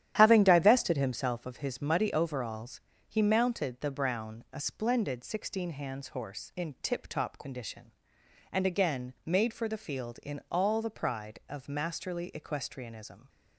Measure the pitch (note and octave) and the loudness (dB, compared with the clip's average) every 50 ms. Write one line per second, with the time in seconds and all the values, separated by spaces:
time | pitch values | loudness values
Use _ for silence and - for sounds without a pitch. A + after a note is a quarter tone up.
0 | _ _ _ - G#3+ G#3+ A3+ G#3+ G3 F#3+ F3 E3+ D#3 G3+ A#3+ E3 - - E3 C#3+ | _ _ _ 6 8 10 10 10 10 10 8 10 10 8 8 8 4 0 0 2
1 | C#3 B2+ A#2+ - - B2+ A#2+ A#2 - C3 B2 - C#3+ C#3 B2+ - C#3+ D3 D#3+ F3+ | 2 0 0 -2 -2 -2 -2 -2 -6 -10 -10 -6 -6 -6 -6 -4 -2 -2 0 0
2 | G#3+ - - D3+ E3+ D#3 D#3 C3+ B2 A2+ A2 A2 A2+ B2+ - - _ _ _ _ | 0 0 0 0 0 0 -2 -4 -4 -4 -6 -8 -10 -12 -14 -18 _ _ _ _
3 | _ _ - A3 G#3 G#3 G#3+ A3+ A#3+ B3 A#3 - D#3 B2+ B2 _ - D3 C3+ C#3+ | _ _ -2 0 2 4 4 4 2 0 0 -2 -4 -4 -4 _ -4 -4 -2 0
4 | C#3 C3 A#2+ A2+ A2 A2 A2 A2+ - _ - C#3 - - _ - G#3+ A#3 B3+ B3 | -2 0 0 -2 -6 -6 -8 -10 -14 _ -10 -8 -8 -8 _ -4 -2 0 2 0
5 | G#3 D#3 C3 A#2+ - - - G#3+ - - - F#3+ F3+ F3 D3+ C3+ C#3+ C3+ C3+ C#3 | 0 -2 -4 -6 -6 -8 -8 -8 -6 -6 -6 -4 -4 -4 -4 -6 -6 -6 -6 -8
6 | C3+ - - C3 A2+ G2 G#2 - - - _ - F3 D#3 C3+ _ - - B3+ - | -10 -8 -8 -6 -6 -6 -10 -12 -14 -12 _ -6 -6 -6 -6 _ -4 -4 -4 -4
7 | - - - D3 B2+ - - - - C#3 B2+ B2 A2+ - - G#2 G2+ - _ _ | -4 -6 -4 -4 -4 -4 -6 -10 -10 -8 -8 -8 -8 -10 -12 -14 -18 -20 _ _
8 | _ _ _ _ _ _ _ - _ _ - F#3+ F#3 F#3+ E3+ G3+ F#3+ E3 C#3+ B2+ | _ _ _ _ _ _ _ -20 _ _ -4 0 0 0 2 2 2 2 0 -2
9 | B2 B2 - _ _ D#3+ F3 F#3+ A3 A#3+ - - A#3 G#3+ A3 G#3 - - C#3 C3 | -4 -8 -10 _ _ 0 2 2 2 0 -2 -4 -4 -4 -4 -6 -6 -6 -4 -4
10 | B2 A#2 A#2 - - - D3 - - _ - F3+ F#3+ G#3 A3 A3+ A3 A3+ A3+ - | -4 -6 -8 -10 -8 -8 -8 -8 -6 _ 0 0 2 2 0 0 -2 -4 -6 -2
11 | - C#3 A#2+ A2 G#2+ G#2+ A2 - _ - D#3 C#3 - - C#3+ D3 D3+ E3+ E3+ - | -4 -2 -2 -4 -8 -10 -14 -16 _ -10 -10 -10 -6 -6 -4 -4 -4 -4 -6 -6
12 | - F#3+ F3 F3 F3 - - D3 - - D3+ C#3+ - - - - B2 A#2 A2+ A2 | -6 -6 -4 -4 -6 -6 -10 -12 -8 -6 -6 -6 -6 -8 -10 -10 -10 -10 -10 -12
13 | G#2+ - F#2+ G#2 G2+ - _ _ _ _ _ | -14 -14 -16 -18 -20 -20 _ _ _ _ _